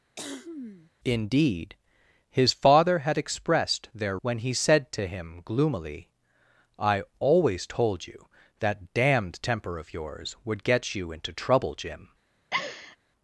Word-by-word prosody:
Indeed, 120 - 0 0.6
his 130 -3 +5
father 165 +5 +6
had 150 +1 -1
expressed 150 - 0
their 105 -3 -4
when 120 -1 -2
he 125 +3 -4
said 150 +2 +4
to 100 -3 -4
him 85 -2 -12
gloomily: 110 - -2 0.7
"I 105 -1 +1 0.2
always 100 - +3
told 110 -6 -2
you - - -19 0.3
that 105 -4 -3
damned 120 - +2
temper 105 -8 -4
of 80 - -16
yours - - -9
would 110 -2 -5
get 125 0 +1
you 90 -5 -7
into 80 0 -9
trouble, - - +1
Jim." - - -11
110 Hz, 120 wpm, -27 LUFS, 95-130 Hz, 0.7 s, father